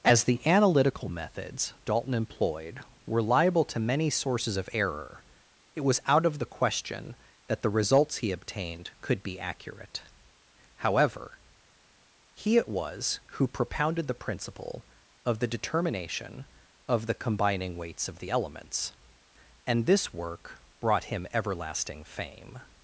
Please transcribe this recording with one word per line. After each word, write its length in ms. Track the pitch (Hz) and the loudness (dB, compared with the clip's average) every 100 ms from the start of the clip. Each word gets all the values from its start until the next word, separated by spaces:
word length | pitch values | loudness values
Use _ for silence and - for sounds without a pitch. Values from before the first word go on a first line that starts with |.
As 200 | - 117 | 8 6
the 180 | - 120 156 | 6 2 4
analytical 640 | 190 208 151 135 - 101 | 6 8 6 4 2 -6
methods 640 | 87 80 - 87 - - - | -6 -8 -8 -10 -6 -6 -6
Dalton 300 | - 110 127 | -2 0 0
employed 640 | 120 110 - 95 78 80 127 - - | -2 -2 0 0 0 -8 -12 -16 -18
were 160 | - 113 | -2 0
liable 420 | 110 127 175 170 | 4 4 6 4
to 140 | 147 - | 0 0
many 300 | 110 139 160 | 0 2 0
sources 480 | - 139 120 - 98 | 0 -2 -2 -2 -4
of 120 | 92 | -2
error, 540 | 113 98 76 67 - - - _ _ _ | -2 0 -2 -10 -16 -20 -20 _ _ _
it 60 | - | -2
was 200 | 139 127 - | 2 2 4
out 180 | 151 | 4
of 140 | 165 147 | 4 0
the 60 | |
question 720 | - - 117 - - 104 110 123 - _ - | -6 0 0 0 -6 -10 -10 -14 -20 _ -6
that 160 | 113 | -2
the 60 | 113 | 2
results 480 | 107 104 135 147 - | 2 6 6 4 0
he 140 | 107 | -4
obtained 600 | 90 - 104 87 82 95 - | -4 -6 -8 -8 -8 -14 -14
could 220 | - 113 | -2 -2
be 160 | 98 92 | -2 -8
accurate. 640 | 92 - - - - - - - - _ _ _ _ - | -8 -8 -14 -16 -14 -16 -16 -20 -20 _ _ _ _ -4
However, 640 | 110 104 143 - - - _ _ _ _ _ _ _ _ _ | 0 4 2 0 -16 -18 _ _ _ _ _ _ _ _ _
he 240 | - 208 233 | -6 2 2
it 100 | - | 4
was 520 | 98 78 95 - - - - | -2 -4 -6 -6 -6 -10 -2
who 80 | 131 | -2
propounded 600 | - 123 - 151 165 143 | 0 -4 0 0 0 -4
the 160 | - | -4
principle 600 | - 90 - - 50 - - - _ _ | -6 -6 -8 -10 -10 -10 -14 -20 _ _
of 140 | 127 113 | -2 0
the 80 | 117 | 0
determination 960 | 117 - 160 175 101 87 - 110 - 139 - _ _ - | -2 -2 0 0 -2 -6 -8 -8 -14 -16 -20 _ _ -2
of 200 | 117 113 | -2 0
the 80 | |
combining 640 | 113 120 104 104 98 92 87 | -2 -2 2 2 2 -4 -6
weights 280 | 85 80 - | -10 -8 -8
of 120 | 85 | -8
the 120 | 92 | -4
elements, 680 | 123 82 78 - - - - - _ _ _ - - - | -2 -2 -10 -8 -8 -8 -12 -20 _ _ _ -20 -12 -2
and 200 | 117 117 | 0 4
this 280 | 196 - | 2 2
work 480 | 85 85 85 - - - _ | -6 -8 -8 -14 -20 -20 _
brought 240 | 113 101 | 2 2
him 240 | - 98 90 | 2 -6 -2
everlasting 680 | 117 104 87 80 78 - 76 | -2 -2 -4 -4 -6 -6 -8
fame. 560 | 76 - 80 - - 123 - - | -12 -10 -10 -10 -16 -16 -18 -20